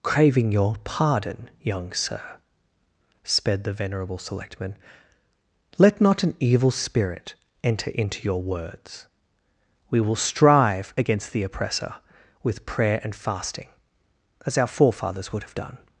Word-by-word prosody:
"Craving 135 -7 +4
your 105 +1 +1
pardon, 145 -5 -1
young 95 -5 -5
sir," - - -2 1.0
sped 100 -1 +1
the 105 -2 -4
venerable 95 -2 -6
selectman, 95 +1 -10 1.0
"let 205 +3 +7
not 195 -1 +5
an 170 - +1
evil 125 0 +4
spirit 115 -8 -3 0.3
enter 115 -4 -1
into 110 -3 -4
your 95 -3 -2
words. 90 -3 -9 0.8
We 120 - +3
will 110 +1 0
strive 125 - +5
against 110 -6 -1
the 110 - -2
oppressor 95 - -4 0.5
with - - -4
prayer 110 -1 0
and 105 -2 -7
fasting, 105 - -6 0.8
as - - -3
our - - +4
forefathers - - +1
would - - -5
have - - -18
done. - - -9
110 Hz, 130 wpm, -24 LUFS, 95-130 Hz, 1.0 s, let